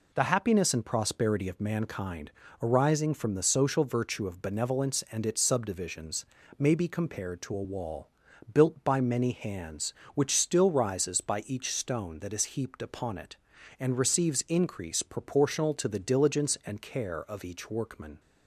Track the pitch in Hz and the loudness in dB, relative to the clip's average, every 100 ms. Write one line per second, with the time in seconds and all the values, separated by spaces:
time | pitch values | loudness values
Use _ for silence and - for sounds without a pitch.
0 | _ - 127 185 - 214 180 123 - 117 | _ 0 2 4 4 4 4 0 0 -2
1 | 107 - 110 104 95 87 104 107 110 - | -2 0 2 2 -2 -4 -2 -2 -4 -6
2 | 95 85 73 _ - - 117 127 143 151 | -6 -8 -12 _ -20 -6 2 4 4 2
3 | 156 147 110 95 - 131 139 - 135 120 | 0 -2 -2 0 0 2 2 2 0 -2
4 | 113 - 98 92 98 104 120 131 139 - | -2 -4 -6 -4 -6 -2 0 0 0 -4
5 | - 110 107 - - 127 110 90 87 - | -4 -4 -2 0 0 0 -2 -6 -8 -8
6 | 80 - - - - - 143 160 170 - | -8 -10 -10 -20 -20 0 2 4 0 -2
7 | 165 - 92 90 - 101 95 95 82 76 | -4 -4 -6 -8 -8 -6 -4 -6 -6 -8
8 | - _ _ - - 143 151 - - 135 | -12 _ _ -20 2 6 6 6 0 2
9 | 123 120 123 120 110 98 80 76 - - | 2 2 0 -2 -8 -8 -10 -8 -10 -10
10 | - - 135 - - 175 190 147 104 95 | -6 -2 2 0 2 4 6 4 0 -2
11 | - 90 - 104 107 127 - - - 120 | -2 -2 -2 -4 -4 -6 -4 -6 -4 -4
12 | 92 78 101 104 - - 127 - 113 - | -4 -8 -8 -4 -4 -2 -6 -6 -10 -6
13 | 120 90 - - _ - - - 127 123 | -6 -6 -10 -20 _ -20 -20 -6 -2 2
14 | 131 - 170 131 - 170 180 - 82 - | 2 4 2 0 0 2 2 -2 -4 -4
15 | - - - 139 143 - 156 147 120 101 | -4 -8 0 4 4 4 0 0 -2 -2
16 | 92 131 147 143 147 - - 104 - 135 | 2 4 4 4 0 -2 -6 -10 -6 -6
17 | 101 80 - 104 90 87 - 110 110 - | -4 -6 -6 -10 -10 -12 -6 -6 -6 -10
18 | 76 76 _ _ | -16 -16 _ _